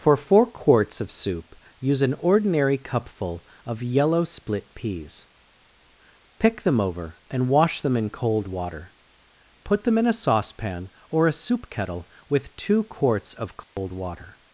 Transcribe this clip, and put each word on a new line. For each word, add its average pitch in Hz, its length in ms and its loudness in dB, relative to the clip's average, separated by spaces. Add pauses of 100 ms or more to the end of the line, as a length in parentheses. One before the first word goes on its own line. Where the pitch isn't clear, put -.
For 147 160 6
four 214 300 4
quarts 117 520 2
of 101 120 -4
soup - 440 -4 (240)
use 135 220 0
an 135 140 0
ordinary 170 640 2
cupful 92 680 -6 (220)
of 117 160 -6
yellow 147 400 2
split - 500 -6
peas; 85 540 -8 (1120)
pick 226 240 0
them 135 180 2
over 87 380 -4 (100)
and 127 200 -2
wash 151 320 2
them 131 140 0
in 110 140 -2
cold 110 380 -2
water, 87 480 -8 (680)
put 208 200 0
them 226 160 2
in 233 80 2
a 226 120 0
saucepan 101 720 -2 (220)
or 160 160 4
a 156 100 0
soup - 320 -4
kettle 87 400 -6 (200)
with 139 260 -2
two 214 300 0
quarts 120 500 -2
of - 220 -10
cold 95 360 -8
water. 92 460 -10 (160)